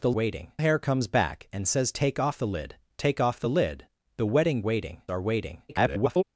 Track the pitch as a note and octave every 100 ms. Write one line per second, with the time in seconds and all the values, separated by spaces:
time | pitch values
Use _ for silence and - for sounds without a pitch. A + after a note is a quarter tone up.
0 | B2+ A#2 A2+ E2+ - - D#3 D#3 - C3
1 | A2+ B2 D#2+ B1 - G2 F#2+ C#3 C3 -
2 | C#3+ - C#3 - A2+ F2 C#2+ - _ -
3 | D3 - B2 - - D#3 F#2+ C#2 - _
4 | _ - G#2+ C3+ E3 C3 G#2 A2 D#2+ E2+
5 | - F#2 G2 A2 D#2+ - - - A2 G2+
6 | A#2+ F3+ -